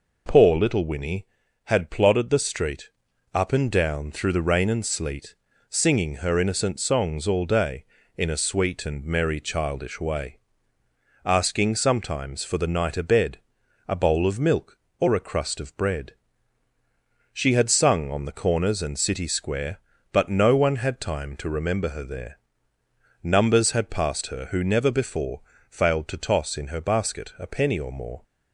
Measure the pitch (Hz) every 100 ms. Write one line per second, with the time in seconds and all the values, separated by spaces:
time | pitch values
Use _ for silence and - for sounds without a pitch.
0 | _ _ - 147 98 80 110 107 80 73
1 | 71 95 - _ _ _ - 107 82 -
2 | 101 113 120 139 - - 78 71 - _
3 | _ _ _ 92 92 135 131 98 80 73
4 | 73 - 98 87 85 87 95 113 104 -
5 | 78 71 - _ _ _ _ - 165 131
6 | 80 69 87 87 92 90 101 78 - 131
7 | 90 78 101 92 87 110 78 65 _ _
8 | _ - 85 76 - 98 92 87 80 73
9 | 73 82 82 76 - 82 73 69 65 -
10 | 78 76 65 - _ _ _ _ _ _
11 | _ _ - 92 - - 104 110 135 123
12 | - 73 69 67 - 87 82 85 85 90
13 | 85 113 78 - _ _ _ _ - 92
14 | 85 80 92 101 156 107 - _ _ _
15 | 147 104 - 82 76 - 69 - 98 82
16 | 65 _ _ _ _ _ _ _ _ _
17 | _ _ _ - 139 123 120 - 151 92
18 | 71 71 71 - 92 85 92 107 78 69
19 | - 95 82 - - 69 71 - _ _
20 | _ 101 - 98 107 135 139 135 131 123
21 | - 73 71 71 82 78 82 95 85 71
22 | 67 65 60 - _ _ _ _ _ _
23 | _ _ 85 95 110 113 113 117 110 -
24 | 78 65 - 65 65 92 90 110 135 127
25 | 127 82 65 65 _ _ _ - 87 80
26 | 76 - - 98 - - 71 82 87 110
27 | 101 - - - - - 143 90 65 67
28 | 60 64 _ _ _